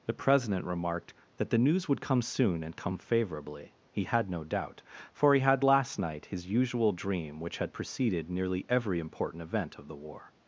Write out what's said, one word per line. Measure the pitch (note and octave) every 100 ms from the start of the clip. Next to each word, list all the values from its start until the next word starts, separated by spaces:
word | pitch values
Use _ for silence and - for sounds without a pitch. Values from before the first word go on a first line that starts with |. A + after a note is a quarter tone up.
The | -
President | - - C#3 A#2+ F#2+
remarked | F2 F2 E2+ E2+ - - _ -
that | G#2+
the | A#2
news | C3 F3+ F3
would | C3+
come | - C3
soon | A#2 - A#2 E2
and | D#2+
come | - F#2+ F#2
favorably, | - A#2 G#2 D#2 D2 D2 - _ _
he | -
had | F2+ A#2+ G2
no | F2
doubt, | D#2 G2+ D2+ - - - -
for | - D3
he | C#3
had | C3+ C3+
last | C3+ C3+ C3 -
night | E2+ D2+ -
his | F#2 F2+
usual | A2 B2+ A#2+ A2
dream | F2 G2 F#2 D#2 D2+
which | E2+ -
had | F2
preceded | - - - B2 F2 D#2
nearly | F2+ F#2 F#2 -
every | B2 A2 F2
important | D#2+ - E2 E2+
event | E2 A2 D#2 -
of | D2
the | D2
war. | D2+ D2 - _